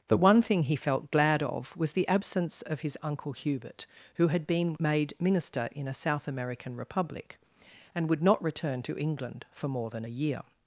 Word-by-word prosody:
The -, -, +5 dB
one 200 Hz, +6 st, +9 dB
thing 210 Hz, -7 st, +2 dB
he 150 Hz, +2 st, +1 dB
felt 140 Hz, +1 st, -1 dB
glad 150 Hz, 0 st, +5 dB
of 130 Hz, -3 st, -4 dB
was 160 Hz, -3 st, -1 dB
the 185 Hz, -, +1 dB
absence 185 Hz, -3 st, +1 dB
of 155 Hz, -3 st, -5 dB
his 150 Hz, -4 st, -4 dB
Uncle 150 Hz, -2 st, -5 dB
Hubert, 135 Hz, +1 st, -5 dB, 0.3 s
who 170 Hz, 0 st, +5 dB
had 165 Hz, -1 st, 0 dB
been 170 Hz, -1 st, +1 dB
made 150 Hz, -2 st, +1 dB
Minister 170 Hz, -10 st, +1 dB
in 140 Hz, -1 st, -7 dB
a 135 Hz, -, -4 dB
South 150 Hz, +2 st, -1 dB
American 125 Hz, -2 st, -6 dB
Republic, 175 Hz, +2 st, -5 dB, 0.6 s
and 165 Hz, -2 st, -1 dB
would 160 Hz, -1 st, +2 dB
not 200 Hz, +4 st, +6 dB
return 150 Hz, -5 st, -2 dB
to -, -, -5 dB
England 140 Hz, -5 st, -4 dB
for 145 Hz, -, -6 dB
more 120 Hz, -4 st, -3 dB
than 115 Hz, 0 st, -7 dB
a 115 Hz, -, -8 dB
year. 135 Hz, +4 st, -3 dB
150 Hz, 195 wpm, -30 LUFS, 135-170 Hz, 0.6 s, one